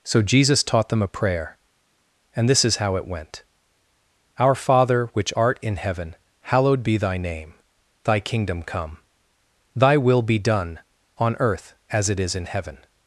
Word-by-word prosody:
So 115 - +2
Jesus 135 +7 +5
taught 110 -2 0
them 115 -1 0
a 100 - 0
prayer, 90 -5 -4 0.8
and 115 +2 +1
this 135 -2 +6
is 110 -5 +3
how 100 -3 -2
it 95 - -6
went: 80 -4 -12 1.0
"Our 130 +2 +4
Father, 130 -2 +3
which 105 -3 -3
art 115 +3 +1
in 105 -3 -4
heaven, 90 -2 -7 0.3
hallowed 130 0 +2
be 110 -1 0
thy 95 -3 -2
name. 80 -3 -9 0.5
Thy 110 -2 +2
kingdom 100 -4 -4
come. 80 -1 -9 0.8
Thy 135 +4 +5
will 125 -3 +4
be 115 -1 +1
done 95 -6 -2 0.4
on 115 0 -1
earth 110 - -2 0.2
as 105 -1 0
it 100 - -3
is 95 0 -2
in 90 -2 -7
heaven. - - -9
110 Hz, 165 wpm, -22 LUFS, 90-120 Hz, 1.0 s, this